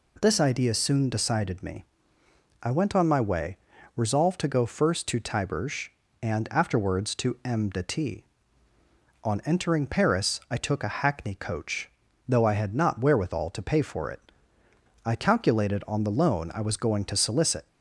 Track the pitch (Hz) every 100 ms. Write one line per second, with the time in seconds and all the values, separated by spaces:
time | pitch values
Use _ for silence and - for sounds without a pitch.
0 | _ - 214 214 143 123 123 110 - 139
1 | 131 117 - 113 98 90 82 85 - _
2 | _ _ _ _ _ _ 117 135 202 190
3 | 170 143 104 87 78 92 _ - - -
4 | 113 143 175 - 151 131 117 - 156 170
5 | - 123 - 110 95 80 123 - - _
6 | _ _ 110 110 110 151 170 123 98 92
7 | 107 - 127 - - 117 104 92 90 -
8 | 143 101 _ _ _ _ _ _ _ _
9 | _ _ 113 104 - 175 175 160 139 -
10 | 185 92 - - - 127 - 143 104 -
11 | 143 143 107 95 - 80 - - - _
12 | _ _ - 123 113 104 104 117 170 -
13 | 135 135 90 82 78 - - 156 - 90
14 | 67 - _ _ _ _ _ _ _ _
15 | 117 117 - 233 - 110 104 101 - 107
16 | 107 107 170 90 85 107 107 - 120 104
17 | 98 101 - 120 156 78 _ _